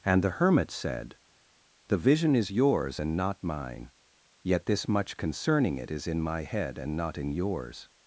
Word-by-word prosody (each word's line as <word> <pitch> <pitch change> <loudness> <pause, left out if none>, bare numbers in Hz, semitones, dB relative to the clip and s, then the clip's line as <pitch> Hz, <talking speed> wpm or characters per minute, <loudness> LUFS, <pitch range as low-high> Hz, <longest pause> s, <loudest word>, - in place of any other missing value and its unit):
And 95 -1 +4
the 100 - +2
hermit 175 -2 +4
said: - - -6 0.7
The - - +2
vision 150 +3 +5
is 105 -5 +1
yours 100 - +2
and 80 +2 -2
not 95 +1 -2
mine: 65 -8 -7 0.5
yet 90 -1 +1
this 105 -2 0
much 100 -2 0
concerning 130 - +1
it 65 - -9
is 75 -3 -6
in 80 -1 -1
my 80 0 -3
head - - -4
and 75 +4 -5
not 80 -1 -4
in 70 0 -3
yours. 90 -7 -4
90 Hz, 180 wpm, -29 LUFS, 75-105 Hz, 0.7 s, vision